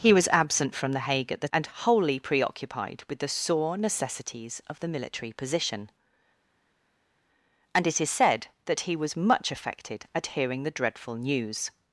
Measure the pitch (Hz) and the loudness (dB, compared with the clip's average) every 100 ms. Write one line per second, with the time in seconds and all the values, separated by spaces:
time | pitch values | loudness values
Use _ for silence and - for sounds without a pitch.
0 | 226 196 170 170 156 - 139 - 135 135 | 10 8 8 4 4 2 0 0 -2 -2
1 | 127 135 123 - 147 160 151 - - 233 | 0 0 0 -4 0 0 -2 -2 4 6
2 | 160 131 - 139 131 - 127 127 101 - | 4 0 0 2 2 -2 -10 -6 -8 -10
3 | - 135 143 - - 160 156 185 214 - | -12 -6 -4 -4 0 0 0 0 -2 0
4 | 127 - - 120 113 - - 151 170 156 | -4 -4 -10 -10 -12 -12 -12 -8 -4 -4
5 | 123 - 113 - 131 160 - 107 104 _ | -6 -8 -10 -8 -2 -2 -2 -6 -10 _
6 | _ _ _ _ _ _ _ _ _ _ | _ _ _ _ _ _ _ _ _ _
7 | _ _ _ _ _ _ _ 180 165 - | _ _ _ _ _ _ _ 0 0 0
8 | 156 - 226 113 - _ - 160 - 165 | -2 4 4 4 -4 _ -4 -4 -2 -2
9 | 151 165 196 - - 185 - - - 107 | -2 0 2 2 0 -6 -8 -10 -12 -12
10 | - 165 - - 131 131 143 117 120 - | -6 -6 -4 -2 -2 -2 -4 -2 -2 -2
11 | - 117 127 139 110 110 - _ _ | -10 -6 -2 -2 -2 -6 -10 _ _